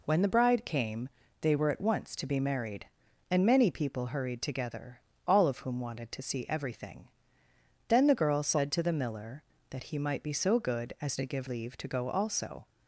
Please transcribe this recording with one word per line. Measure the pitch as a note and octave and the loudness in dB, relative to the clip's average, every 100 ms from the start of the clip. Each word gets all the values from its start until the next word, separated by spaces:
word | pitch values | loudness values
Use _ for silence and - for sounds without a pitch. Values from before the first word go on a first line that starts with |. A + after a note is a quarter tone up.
When | - D#3+ | 2 2
the | G3 | 4
bride | A#3 A#3+ A#3+ | 4 4 2
came, | - D3 A2 A2 B2+ _ _ _ | 0 -2 -2 -4 -8 _ _ _
they | D#3+ | 2
were | D3 D3+ | 2 2
at | - | 0
once | G#3 G3 - - | 0 -2 -4 -10
to | C3+ | -2
be | C#3 | -2
married. | C#3 C3+ A2+ G2+ - _ _ _ _ | 0 -2 -4 -8 -12 _ _ _ _
And | F#3 | 4
many | G3 C4+ G#3+ | 6 6 4
people | - C#3+ - A#2+ | 2 -2 -2 -4
hurried | C#3+ B2+ A#2+ | -2 -4 -4
together, | - C3 A#2+ A2+ A#2+ B2 _ _ - | -6 -4 -6 -8 -14 -18 _ _ 2
all | G3+ E3 | 6 6
of | B2+ | 2
whom | C3+ B2 | -4 -4
wanted | A#2+ A#2 A#2 | -6 -8 -10
to | - | -10
see | - C3+ - | -6 -6 -4
everything. | D3+ C#3 - G2 - - _ _ _ _ _ _ _ _ | -4 -4 -8 -12 -14 -20 _ _ _ _ _ _ _ _
Then | A#3 C#4+ | 4 6
the | |
girl | C4+ D3+ D3 | 4 4 2
said | D3+ D3+ C#3+ | 2 0 0
to | F3 | 0
the | E3+ | 0
miller | D#3+ B2 G#2+ A2 C#3 _ _ _ | 0 -2 -4 -10 -12 _ _ _
that | C3 | -12
he | - D3 | -6 -4
might | D3 C#3+ | -2 -2
be | D3+ | -4
so | C#3+ F#3 A#3 | 0 2 2
good | E3+ A#2+ A#2+ - | 2 -2 -4 -6
as | D3 | -4
to | - | -4
give | C3+ C3+ | -4 -4
leave | C3 A#2+ A#2 - | -4 -4 -6 -8
to | C3 | -4
go | C3 B2 | -4 -2
also. | F#3 G#3+ - F3 - - _ | -2 -2 -2 -6 -10 -16 _